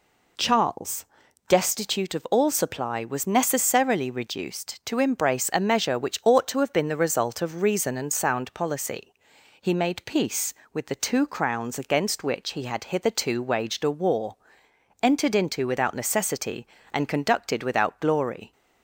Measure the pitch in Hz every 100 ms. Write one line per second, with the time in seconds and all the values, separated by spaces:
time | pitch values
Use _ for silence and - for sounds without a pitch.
0 | _ _ _ - - 240 170 - - -
1 | - _ _ _ _ 180 - - 208 -
2 | 190 160 - 226 294 - 156 - 120 117
3 | 117 139 - 220 262 262 - 247 262 196
4 | 127 123 120 - 73 - - - - 240
5 | 269 240 139 131 - 180 202 233 - 123
6 | 131 - 226 254 254 262 277 175 151 151
7 | 165 131 117 - 170 165 202 208 135 127
8 | 143 - 151 123 127 - 170 143 - 131
9 | - _ _ _ _ _ - 175 175 180
10 | - 311 151 - - - - 156 - -
11 | - 247 294 - 139 117 117 135 131 143
12 | 208 - 143 - - - 123 117 - 185
13 | 226 - - 120 127 113 113 - 151 147
14 | 185 120 107 - _ - _ _ _ _
15 | 247 285 285 208 180 - 127 127 127 -
16 | - 214 202 139 117 95 - - - 143
17 | 143 147 143 - - 120 123 117 107 _
18 | 151 156 127 - - _ _ _